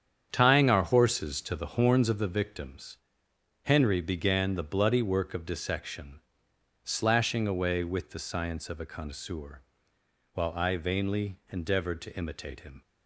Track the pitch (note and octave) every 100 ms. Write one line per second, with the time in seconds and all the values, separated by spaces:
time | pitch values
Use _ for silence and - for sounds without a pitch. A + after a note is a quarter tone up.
0 | _ _ _ - B2+ C#3 C3+ G2+ F2+ B2
1 | A#2+ - D2+ C#2+ - D#2 D#2+ - A#2+ B2+
2 | A2+ G#2 G2+ G2 G2 - C2+ C2+ - -
3 | _ _ _ _ _ _ - D3 A#2+ F#2
4 | E2 F2+ G2 F#2+ F#2+ F#2 D2+ F#2+ G#2+ B2
5 | G#2+ F#2+ F2+ F2+ E2+ E2+ - D#2+ - -
6 | C#2+ C#2+ _ _ _ _ _ _ - -
7 | A2 A#2 A2 A#2+ G#2+ F#2 F2+ F2+ F2 F2+
8 | - F#2+ - F2+ E2+ D#2+ - D#2+ D#2+ -
9 | D2+ - - E2 C#2+ C#2 _ _ _ _
10 | _ _ _ - E2 E2+ F2+ F#2 E2+ F#2+
11 | G2 G#2 G2+ F2+ _ F#2 E2 F#2+ F2 E2
12 | - - D#2+ D2 - C2+ D2 C2+ _ _